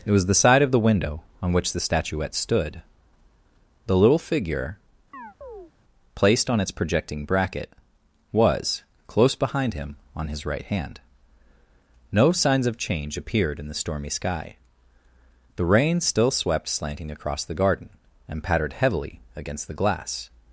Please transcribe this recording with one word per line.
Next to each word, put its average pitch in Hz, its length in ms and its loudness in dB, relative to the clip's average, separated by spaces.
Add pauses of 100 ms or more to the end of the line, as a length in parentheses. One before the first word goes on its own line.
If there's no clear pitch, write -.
It 104 60 0
was 98 140 4
the 95 100 2
side 135 280 6
of 131 80 2
the 127 80 4
window 87 420 2 (220)
on 90 100 0
which 87 200 0
the 87 60 -4
Statuette 76 540 -2
stood. 82 480 -2 (1040)
The 95 100 2
little 120 220 6
figure, 82 600 -4 (1400)
placed 107 340 2
on 117 120 2
its 92 100 -2
projecting 78 540 -4
bracket, 90 460 -2 (600)
was, 104 520 2 (240)
close 123 280 2
behind 135 380 -2
him 76 240 -8 (180)
on 78 140 -6
his 73 160 -8
right 73 200 -4
hand. 87 360 -6 (1080)
No 120 200 6
signs 135 360 2
of 110 100 -2
change 76 400 -4
appeared 78 420 -2
in 76 80 -10
the 76 80 -10
stormy 73 340 -6
sky. - 460 -6 (1000)
The 90 80 0
rain 139 360 4
still 120 300 2
swept - 380 -2
slanting 76 420 -6
across 71 340 -6
the 82 100 -8
garden, 92 340 0 (400)
and 80 140 -6
pattered 78 300 0
heavily 101 480 -2 (140)
against 73 320 -10
the 78 80 -10
glass. 92 540 -2 (240)